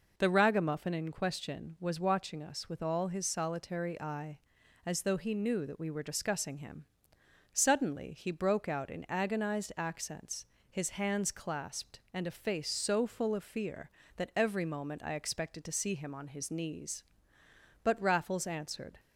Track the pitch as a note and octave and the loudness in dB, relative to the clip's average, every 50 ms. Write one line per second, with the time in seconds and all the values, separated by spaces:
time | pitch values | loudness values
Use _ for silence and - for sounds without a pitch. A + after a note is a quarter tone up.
0 | _ _ _ _ G3 F#3 F3+ G3 G3+ A3 G#3 G3+ E3+ D#3 D3 D3 - F3+ F3 D#3+ | _ _ _ _ 4 6 8 8 8 8 6 6 4 4 0 0 0 -2 0 0
1 | D#3+ D#3+ D#3 - G3 F#3 - - - - C#3+ C3+ - D#3 E3 _ F3+ F3 E3 D#3+ | -2 -4 -2 0 0 0 0 -2 -6 -6 -6 -8 -8 -12 -10 _ -2 -2 0 2
2 | F3+ F#3+ F#3+ F#3+ - - - D#3 D3+ - D3 - - - E3+ - E3 D#3+ E3 E3+ | 4 4 4 4 2 -4 -8 -8 -8 -8 -8 -10 -6 -6 -6 -2 0 0 2 2
3 | F#3 F#3 F3 G3 F#3 - - F3+ D#3+ D#3+ E3+ E3+ - - F3+ F3 E3+ F3 E3+ - | 2 0 0 -2 -2 0 0 0 0 0 -2 -4 -4 -4 -4 -2 -2 -2 -4 -4
4 | D3+ D3+ D3 D3 D3+ D#3 D3 - _ _ _ _ _ - - - _ F3 F3+ - | -4 -4 -4 -4 -6 -8 -10 -14 _ _ _ _ _ -20 -20 -8 _ -2 -2 0
5 | - G3 F#3+ F#3 F3+ A3+ G#3+ G#3 G3+ A#3 B3 G3+ D3 C#3 C#3+ - D#3+ D#3+ D3 D3+ | 2 2 2 2 2 0 0 2 2 2 2 2 0 -2 -4 -4 -4 -2 -2 -2
6 | D3 - D3 - - - G3+ - - D3+ C#3 C#3+ D3 - D3+ D#3 D3+ _ _ _ | -4 -2 -4 -2 0 0 0 0 -2 -4 -6 -8 -10 -10 -12 -12 -14 _ _ _
7 | _ _ _ _ _ _ - - _ _ _ - - C4+ C#4+ C#4+ C#4 E3 C#3 - | _ _ _ _ _ _ -20 -20 _ _ _ 4 6 6 6 6 4 0 0 -4
8 | - - - - - F3+ E3 - F#3 F#3+ G#3 G#3 - - D3+ C#3 C3+ - - D#3+ | -6 -10 -12 -4 -4 -4 -2 2 4 4 4 4 2 0 -2 -2 -2 -4 -6 -10
9 | - - E3 F#3 G3 F#3+ A3 A3 G#3+ G#3 G#3 G#3+ G3+ - - - E3 E3 E3 - | -6 -2 0 0 2 2 2 0 2 2 0 0 -2 -4 -4 -2 -2 -2 -2 -4
10 | - - D#3 - - - - - - _ _ _ _ _ - F#3+ F3+ - - G3 | -8 -8 -8 -10 -8 -8 -8 -8 -8 _ _ _ _ _ -4 -2 -2 -2 -2 0
11 | G3+ G3+ G3+ G#3 G3 - - - - F3+ D#3 C#3+ C#3+ F#3+ - - - - - - | 0 2 2 2 2 0 -2 -4 -4 -4 -4 -4 -4 -6 -6 -8 -8 -8 -16 -20
12 | _ _ - F#3 F3+ E3+ - - - A3+ G3 D#3+ D3 G3+ G3+ - - - G3+ G#3+ | _ _ -4 -2 -2 -2 -4 -2 -2 -2 -2 0 0 -2 -2 0 2 2 4 4
13 | A#3+ A3 - - A#3 A3 G#3+ G3+ - - - A3+ G#3 E3+ - - - - _ - | 2 0 0 -2 0 0 0 -2 -4 -4 -4 -4 -2 -2 -4 -8 -12 -14 _ -20
14 | - - - - F3+ - _ - A3+ A3+ G3+ G3 E3+ D#3+ D#3 C#3+ C#3+ D3 D3+ D3+ | -20 -16 -6 -6 -6 -2 _ 2 2 4 2 0 0 0 -2 -4 -4 -6 -6 -6
15 | - D3+ D#3 D3+ - - - - D#3+ D#3+ - E3 D3+ E3 D#3 - - G3+ G3 C#3+ | -4 -4 -4 -2 -2 -4 -2 -2 -4 -6 -6 -12 -8 -4 -4 -2 0 0 -2 -2
16 | D3+ C#3+ C#3 C3+ C#3+ C#3 C3+ C#3 C#3 - D#3+ E3 E3 D#3+ C#3+ - D3 D3 - - | -4 -6 -6 -8 -10 -10 -8 -8 -6 -4 -2 -2 -2 -4 -4 -6 -6 -8 -8 -8
17 | - _ _ _ _ _ _ - - - - - - - - _ _ A3+ A3+ A3 | -10 _ _ _ _ _ _ -20 -20 -20 -20 -20 -20 -20 -20 _ _ 2 2 4
18 | G3 F#3+ F3+ E3+ D#3+ - F#3+ F3+ - F3+ E3+ D#3 D3 - - - B2+ - - - | 4 4 4 4 4 0 -2 -2 0 -2 -2 -4 -4 -6 -8 -8 -8 -12 -12 -18
19 | _ _ _ | _ _ _